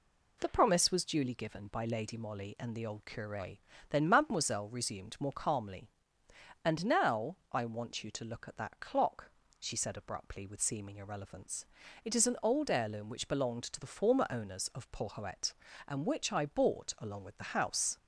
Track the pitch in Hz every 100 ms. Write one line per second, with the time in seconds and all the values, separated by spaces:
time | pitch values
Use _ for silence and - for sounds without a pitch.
0 | _ _ _ _ - - 254 175 - 185
1 | - 156 127 120 107 - 101 117 113 113
2 | 107 113 107 104 101 104 120 113 113 107
3 | - - 107 104 92 101 _ - - 147
4 | 156 247 302 196 - 104 104 120 - 101
5 | 101 - 143 - - 143 101 95 - _
6 | _ _ _ - - - 165 156 190 339
7 | 175 110 123 185 _ 131 120 113 117 -
8 | 110 - 117 113 - - 110 - - 269
9 | 233 - - _ _ _ - 117 123 98
10 | - 92 - - 98 104 - 110 98 101
11 | 98 104 98 92 - - - - - -
12 | 233 233 247 240 220 277 294 147 110 107
13 | 107 113 - 143 127 120 - - - -
14 | 208 262 - 123 101 92 - 131 - -
15 | 107 - 98 - - - - - - 139
16 | 175 311 - 190 147 - 247 107 - -
17 | 107 101 95 - 190 220 113 - - -